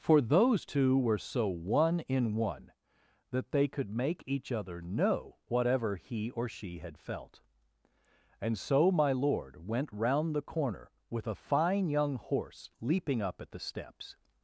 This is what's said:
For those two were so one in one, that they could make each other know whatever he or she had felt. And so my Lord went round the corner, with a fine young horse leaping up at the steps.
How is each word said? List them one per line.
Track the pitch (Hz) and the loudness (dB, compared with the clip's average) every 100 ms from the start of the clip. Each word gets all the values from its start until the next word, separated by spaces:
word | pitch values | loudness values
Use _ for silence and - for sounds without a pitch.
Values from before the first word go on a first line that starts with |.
For | - 156 | 6 4
those | 113 156 254 240 | 6 4 6 2
two | - 143 131 135 | 0 2 4 4
were | 120 107 | 2 0
so | - 127 107 | -2 -2 0
one | 87 85 123 165 170 | -2 0 2 2 0
in | - 131 117 | 0 0 0
one, | 110 110 69 64 _ _ _ _ _ _ | 0 -2 -4 -12 _ _ _ _ _ _
that | 127 - | -6 0
they | 143 143 | 0 0
could | 143 110 | 0 -4
make | 110 135 175 | -2 -2 -4
each | - 139 - | -4 -6 -2
other | 117 92 87 | -4 -4 -8
know | 85 107 202 123 67 - _ | -4 0 0 0 -6 -18 _
whatever | 120 123 127 113 98 | 0 2 2 0 -4
he | - 113 110 | -6 -4 -4
or | 117 120 | -4 -6
she | - 95 87 | -6 -10 -8
had | 85 78 | -10 -12
felt. | - 82 67 - _ _ _ _ _ _ _ _ _ _ | -10 -8 -10 -20 _ _ _ _ _ _ _ _ _ _
And | 107 110 | -2 -2
so | - 139 180 | 2 4 6
my | 180 143 | 4 2
Lord | 131 143 101 67 69 87 | 2 2 0 -4 -12 -4
went | 117 147 | -2 -2
round | 104 117 143 160 | -2 0 2 0
the | 147 | -2
corner, | - 160 139 80 - _ _ | -4 -2 -2 -4 -12 _ _
with | 113 117 | -4 -4
a | 101 | -8
fine | - 143 170 202 180 | -2 0 2 0 0
young | 147 147 135 | 0 0 -4
horse | - 131 - - - _ | -2 -2 -2 -14 -20 _
leaping | 117 180 - 123 | 0 0 0 0
up | 98 - | -2 -4
at | - | -10
the | 87 | -10
steps. | - - 76 - - - _ _ | -8 -10 -12 -16 -20 -20 _ _